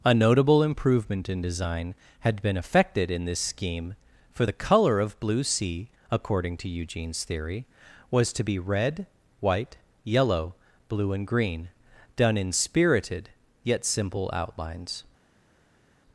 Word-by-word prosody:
A 125 -1 +7
notable 135 +7 +7
improvement 120 - 0
in 90 -2 -3
design 85 -1 -4 0.3
had 115 -3 0
been 100 -2 0
effected 100 - +2
in 85 0 -3
this 85 -1 -3
scheme, 85 0 -4 0.4
for - - +1
the - - +1
color 195 - +4
of 105 0 -4
Blue 115 +4 0
Sea, 95 -5 -1 0.2
according 90 -6 -2
to 95 - -8
Eugene's 80 -1 -6
theory, 85 +8 -6 0.5
was 120 -2 +3
to 125 - -2
be 105 -3 -2
red, 115 - -1 0.3
white, - - -1 0.2
yellow, 105 -8 +1 0.3
blue, 100 -2 -2
and 100 +1 -4
green, 95 -6 -1 0.5
done 115 -4 +4
in 95 -2 -3
spirited 165 - +2 0.3
yet - - 0
simple 95 -3 -1
outlines. 80 +2 -7
100 Hz, 135 wpm, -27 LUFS, 90-120 Hz, 0.5 s, A